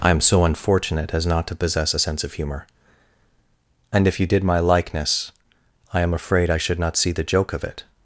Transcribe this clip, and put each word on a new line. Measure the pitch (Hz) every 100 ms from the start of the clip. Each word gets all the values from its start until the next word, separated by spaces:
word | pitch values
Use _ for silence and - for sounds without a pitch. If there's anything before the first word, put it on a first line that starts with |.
I | 90
am | 80
so | - 95
unfortunate | 85 78 - 95 - 80 78
as | 82 85
not | 82 80
to |
possess | 82 85 80 76
a | 78
sense | - 76
of | 71
humor; | - 73 71 - _ _ _ _ _ _ _ _ _ _ _ _
and | 104 95
if | -
you |
did | 90 98
my | 92 87
likeness, | 87 87 - 82 73 - - _ _ _ _ _ _
I | 90
am | 85
afraid | 82 - 92 85
I | 82
should | - 87
not | 82 -
see | 90
the | 87
joke | 82 92 95
of | -
it." | 82 - - _